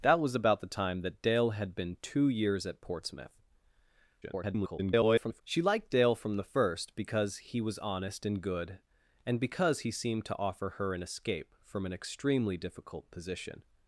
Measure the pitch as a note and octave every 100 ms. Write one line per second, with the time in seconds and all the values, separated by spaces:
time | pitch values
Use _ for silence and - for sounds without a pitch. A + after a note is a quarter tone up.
0 | C3 E3 D3 A#2+ A2 G#2 F#2 - F#2+ F#2
1 | F2+ - A2 A#2 A#2 G#2 G2+ F2 F2 F2
2 | - C#3+ C#3+ A2+ G#2 G2 F#2+ - - E2
3 | - C2+ - _ _ _ _ _ _ _
4 | _ _ - F#2+ G2 G#2 F#2+ - G2 A#2
5 | A2 A2+ A#2+ - - E3 F3+ A3 - B2+
6 | B2 A2+ A2 G2+ G2 C3+ G#2 E2 - -
7 | G2+ A2 G#2 - - A#2+ A2 G2+ G#2 F#2+
8 | F#2+ - G#2+ G2+ F#2 F2+ E2+ F#2+ _ _
9 | _ _ - A#2+ B2+ - F3+ C#3 A#2 -
10 | A#2+ A2 - - G2 F#2 F#2+ - G2 F2+
11 | F2 - - E2+ - _ _ G2+ F#2+ F2+
12 | - - C#3+ C3+ G#2+ F2+ F2 - - D#2+
13 | - F2+ E2+ F2+ - D2+ _ _